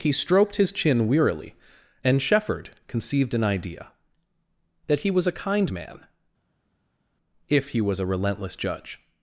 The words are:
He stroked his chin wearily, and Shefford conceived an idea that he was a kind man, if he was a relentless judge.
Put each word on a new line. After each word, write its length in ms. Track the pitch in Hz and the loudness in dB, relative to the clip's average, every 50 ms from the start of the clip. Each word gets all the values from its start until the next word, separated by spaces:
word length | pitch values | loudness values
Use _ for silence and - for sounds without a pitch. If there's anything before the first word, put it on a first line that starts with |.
He 100 | - 151 | 2 2
stroked 440 | 143 - - - 180 196 208 202 - | 2 2 2 4 4 4 4 4 2
his 160 | - 202 190 | 0 0 0
chin 360 | - - - 156 131 120 110 | 0 0 2 2 4 4 2
wearily, 460 | 107 131 160 151 104 85 76 67 - - _ _ - - - _ _ _ _ - | 2 2 4 2 2 0 -2 -8 -14 -18 _ _ -20 -20 -20 _ _ _ _ 0
and 180 | 131 135 135 | 2 2 2
Shefford 480 | - - 208 214 214 - 190 - - - - _ _ | 2 2 2 2 2 0 -4 -4 -6 -16 -20 _ _
conceived 480 | - - 117 - - - 139 135 117 120 | -6 -4 -2 -2 0 0 0 0 0 0
an 80 | 117 | 0
idea 460 | 113 104 101 90 87 90 82 - - - _ _ _ _ _ _ _ _ _ _ _ _ _ _ _ _ _ _ _ | 2 0 0 -2 -4 -8 -10 -12 -16 -20 _ _ _ _ _ _ _ _ _ _ _ _ _ _ _ _ _ _ _
that 140 | - 147 143 | -2 -2 0
he 100 | - 196 | 0 0
was 160 | 185 185 165 | 0 2 0
a 60 | 180 | 0
kind 400 | 170 - - 196 202 208 202 - | -4 -4 -4 -2 0 0 0 0
man, 360 | 98 87 80 - - - - _ _ _ _ _ _ _ _ _ _ _ _ _ _ _ _ _ _ _ _ _ _ _ _ _ _ _ _ _ | -2 -6 -8 -12 -16 -18 -20 _ _ _ _ _ _ _ _ _ _ _ _ _ _ _ _ _ _ _ _ _ _ _ _ _ _ _ _ _
if 220 | 147 139 - - | 0 0 0 0
he 100 | - 117 | -2 0
was 180 | 104 101 98 90 | 0 0 0 -2
a 80 | 92 | -2
relentless 480 | 90 95 92 95 101 101 - 98 92 - | -2 0 0 0 -2 -2 -4 -8 -10 -8
judge. 460 | - - 95 85 - - - - _ _ _ _ _ | -6 -6 -6 -6 -6 -10 -18 -18 _ _ _ _ _